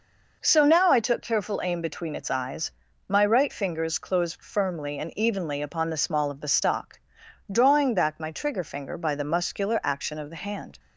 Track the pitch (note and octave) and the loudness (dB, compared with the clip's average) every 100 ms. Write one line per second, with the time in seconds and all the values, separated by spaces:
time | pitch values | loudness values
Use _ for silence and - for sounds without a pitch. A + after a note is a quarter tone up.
0 | _ _ _ _ - D#4 D4 E4 F#4 B3+ | _ _ _ _ 2 4 6 6 6 4
1 | - A#3 - A3+ G3 G3+ F3 F3 E3 - | 2 -2 0 -2 0 -4 -2 -2 -4 -4
2 | E3 D3 C#3 C3 B2+ D3+ - _ _ _ | -6 -6 -2 -2 -2 -6 -8 _ _ _
3 | - G3+ G#3 A#3 C#4+ - F#3+ D#3+ E3 - | -2 2 4 4 2 -2 -4 -2 -2 -4
4 | - F#3 E3+ - - G#3+ F#3+ E3+ D3 D3 | 0 0 0 -4 -4 -2 0 -2 -6 -4
5 | D#3+ - A3+ G3 D#3+ C#3+ D3 E3 D#3+ D#3+ | -6 -2 -2 0 -2 -4 -4 -2 -2 -2
6 | - D3+ D3 C#3 D3 - F#3+ A2+ - - | -2 0 -2 -4 -4 0 0 -2 -6 -20
7 | _ _ - - - G3+ C4 D4 C#4 F#3+ | _ _ -20 -20 -2 4 6 6 4 2
8 | D#3 - D#3+ D#3+ D4 A3 E3 - C#3 D#3+ | 0 0 -8 -4 -4 -2 -4 -6 -6 -4
9 | E3 D3 D3 E3+ E3 - G3+ A#3 D3+ C#3 | -2 -2 0 0 -2 -4 -2 0 0 -4
10 | - D#3 D3 D#3+ G3+ G3 - - _ | -6 -8 -8 -8 -6 -6 -8 -16 _